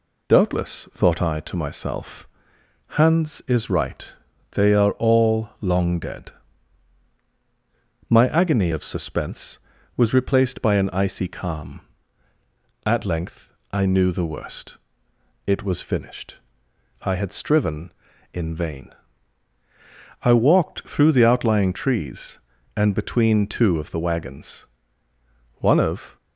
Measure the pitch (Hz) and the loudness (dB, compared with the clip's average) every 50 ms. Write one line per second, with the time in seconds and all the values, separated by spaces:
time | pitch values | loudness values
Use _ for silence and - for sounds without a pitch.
0 | _ _ _ _ _ _ 107 135 208 - - - 98 - - - - - _ - | _ _ _ _ _ _ 4 4 4 2 -2 -4 -4 -4 -6 -8 -8 -10 _ 2
1 | 107 90 82 - 92 82 78 78 - - - 87 76 71 - - - 71 57 - | 2 2 2 2 0 -2 -2 -4 -6 -6 -6 -4 -4 -4 -6 -6 -6 -6 -6 -6
2 | - - - - - - _ _ _ _ _ _ _ _ _ _ _ _ - - | -8 -12 -18 -20 -20 -20 _ _ _ _ _ _ _ _ _ _ _ _ 0 2
3 | 156 165 165 165 156 151 - - - - 123 123 - - 95 82 69 67 - - | 2 4 4 0 -2 -4 -6 -10 -2 0 0 0 0 0 0 0 0 -2 -6 -14
4 | - - - _ _ _ _ _ _ _ _ 101 101 104 104 104 104 104 - - | -16 -18 -18 _ _ _ _ _ _ _ _ 2 2 4 4 4 2 2 0 0
5 | 120 113 113 113 113 113 110 110 110 - - _ 107 92 90 90 87 85 87 85 | 2 2 4 4 4 2 0 -2 -4 -8 -10 _ -2 0 0 2 2 0 0 -2
6 | - 73 50 - - - - _ _ _ _ _ _ _ _ _ _ _ _ _ | -4 -6 -10 -10 -14 -18 -20 _ _ _ _ _ _ _ _ _ _ _ _ _
7 | _ _ _ _ _ _ _ _ _ _ _ _ _ _ _ _ _ _ _ _ | _ _ _ _ _ _ _ _ _ _ _ _ _ _ _ _ _ _ _ _
8 | - _ 120 113 123 123 - 160 185 170 147 113 92 82 82 78 - - - 82 | -4 _ 4 4 4 4 2 0 0 2 2 2 2 0 -2 -2 -4 -6 -6 -6
9 | - - _ 87 76 78 101 - - - - _ _ _ _ _ _ _ _ - | -8 -4 _ -4 -4 -4 -8 -8 -10 -10 -10 _ _ _ _ _ _ _ _ 0
10 | 120 110 123 127 123 - 135 131 131 127 - - - 110 104 101 98 - - 95 | 2 4 2 0 0 2 2 2 2 0 -2 -2 0 2 2 2 0 0 0 -2
11 | 101 95 - - 92 87 - - - 90 80 76 76 78 71 78 - _ _ _ | -2 -2 -2 -4 -6 -6 -6 -6 -6 -6 -6 -6 -8 -12 -14 -16 -18 _ _ _
12 | _ _ _ _ _ _ _ _ _ _ _ _ _ _ _ _ _ 107 117 113 | _ _ _ _ _ _ _ _ _ _ _ _ _ _ _ _ _ -2 -2 0
13 | - 101 85 80 85 - - - - _ _ _ _ _ - 101 98 95 95 95 | 0 -2 -2 -2 -4 -8 -12 -20 -20 _ _ _ _ _ -2 0 0 2 4 4
14 | 92 92 85 95 87 80 78 55 - - - - - - - _ _ _ _ _ | 2 2 2 0 -2 -4 -4 -8 -10 -12 -12 -12 -14 -14 -20 _ _ _ _ _
15 | _ _ _ _ _ _ _ _ _ - 98 - - 101 90 - - - 95 80 | _ _ _ _ _ _ _ _ _ -2 -2 -2 0 -4 -4 -4 -4 -4 -4 -4
16 | 71 - - - - - - - _ _ _ _ _ _ _ _ _ _ _ _ | -4 -8 -16 -16 -16 -18 -20 -20 _ _ _ _ _ _ _ _ _ _ _ _
17 | - 101 92 90 98 92 - - - - 147 156 113 85 78 76 82 82 _ _ | -4 -4 -2 -2 -4 -4 -6 -8 -2 0 0 2 2 -2 -6 -6 -10 -14 _ _
18 | _ _ _ _ _ _ - 90 82 80 80 80 85 80 73 67 64 - - _ | _ _ _ _ _ _ -6 -6 -4 -4 -4 -4 -4 -4 -6 -10 -14 -18 -20 _
19 | _ _ _ _ _ _ _ _ _ _ _ _ _ _ _ _ - - - - | _ _ _ _ _ _ _ _ _ _ _ _ _ _ _ _ -20 -20 -20 -20
20 | - - - _ - 123 120 120 113 139 175 190 160 - _ - _ - - - | -20 -20 -20 _ 2 4 4 4 4 4 4 4 2 -2 _ -18 _ -8 0 2
21 | 143 160 147 131 113 117 123 123 - 113 107 104 98 92 90 - - 135 127 101 | 4 4 6 6 6 6 4 2 2 2 2 2 2 0 0 -2 -2 0 0 0
22 | 76 65 53 - - - - - _ _ _ _ _ _ _ 107 104 104 95 110 | -2 -6 -10 -12 -14 -14 -16 -18 _ _ _ _ _ _ _ 0 0 2 0 0
23 | - - - 120 113 113 110 107 104 - - - 117 101 87 78 76 - - 87 | -4 -2 0 2 2 4 4 2 0 -2 0 2 2 2 2 0 -2 -4 -6 -4
24 | 82 85 85 85 80 65 67 69 - - - - - _ _ _ _ _ _ _ | -2 -2 -2 -2 -4 -8 -14 -12 -14 -14 -16 -16 -18 _ _ _ _ _ _ _
25 | _ _ _ _ _ _ _ _ _ _ _ _ - 98 139 170 107 80 85 - | _ _ _ _ _ _ _ _ _ _ _ _ 0 2 2 2 2 0 -2 -6
26 | - - - _ _ _ _ | -10 -20 -20 _ _ _ _